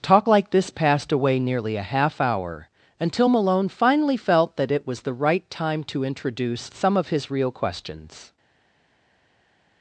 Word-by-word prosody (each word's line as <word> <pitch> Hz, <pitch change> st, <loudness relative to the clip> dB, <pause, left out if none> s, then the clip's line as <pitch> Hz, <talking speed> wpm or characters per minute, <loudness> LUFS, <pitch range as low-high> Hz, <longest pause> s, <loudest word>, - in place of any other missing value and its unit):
Talk 200 Hz, +4 st, +5 dB
like 210 Hz, -2 st, +4 dB
this 190 Hz, 0 st, +2 dB
passed 145 Hz, -2 st, +1 dB
away 135 Hz, -3 st, +2 dB
nearly 125 Hz, -4 st, -2 dB
a 100 Hz, -, -4 dB
half 140 Hz, +9 st, -1 dB
hour, 90 Hz, -, -3 dB, 0.3 s
until 235 Hz, +9 st, +2 dB
Malone 195 Hz, -6 st, +2 dB
finally 270 Hz, -, +2 dB
felt 170 Hz, -6 st, +2 dB
that 140 Hz, -2 st, -2 dB
it 145 Hz, -1 st, -1 dB
was 125 Hz, -3 st, -7 dB
the 135 Hz, -, -5 dB
right 150 Hz, +8 st, 0 dB
time 155 Hz, -1 st, -4 dB
to 135 Hz, 0 st, -4 dB
introduce 125 Hz, -3 st, -5 dB
some 190 Hz, 0 st, +1 dB
of 180 Hz, -, 0 dB
his 145 Hz, -5 st, -3 dB
real 135 Hz, -2 st, -1 dB
questions. 80 Hz, -9 st, -9 dB
145 Hz, 160 wpm, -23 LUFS, 125-190 Hz, 0.3 s, Talk